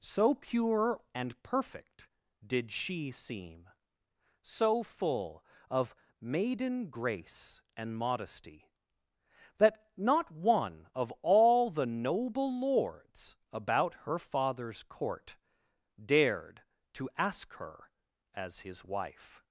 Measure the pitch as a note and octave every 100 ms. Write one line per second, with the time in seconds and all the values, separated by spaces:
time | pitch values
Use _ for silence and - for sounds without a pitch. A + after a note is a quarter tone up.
0 | - - A3+ C#4 - A#3 A3+ G#3+ A3+ A3+
1 | _ B2 B2 - - C4+ - - _ -
2 | - _ _ _ G#2+ B2+ A#2 - - F3
3 | C#3+ - - A2 F2 E2 F2+ _ _ _
4 | _ _ _ _ - - A3 A#3 G#3+ -
5 | F3 A#2+ F2 D#2 _ - _ C3 A#2+ -
6 | _ _ A2+ D3 A#3 B3 C4 B3+ F#3+ A#2
7 | A#2+ G2 E2+ - - - _ - A2+ A2+
8 | A#2+ B2 G2 - - D#2 _ _ _ _
9 | _ _ _ _ - _ G#3+ G#3+ _ -
10 | G#3 D#4 D#4+ D#3 F#3+ G#3+ G#2 D#2+ E2 C3
11 | A#2 - D#3+ G3+ A#3 A#3+ A#3+ D#3 B2 A#2
12 | B2 F#3 B3+ C4 C4+ B3+ C4+ B3+ G2 D#2+
13 | _ - - - _ A2 G#2 A#2 E3+ -
14 | - E3 - C#3 C3+ B2+ A#2 G#2+ - -
15 | B2 F2+ - - _ _ _ _ _ -
16 | G#2+ D3 C#3 F#2+ D#2+ - _ _ _ -
17 | C3+ - G3 - - - D#2+ D#2 - _
18 | _ _ _ - F#2 - F#2+ F2+ F2+ G2
19 | E2+ - - - _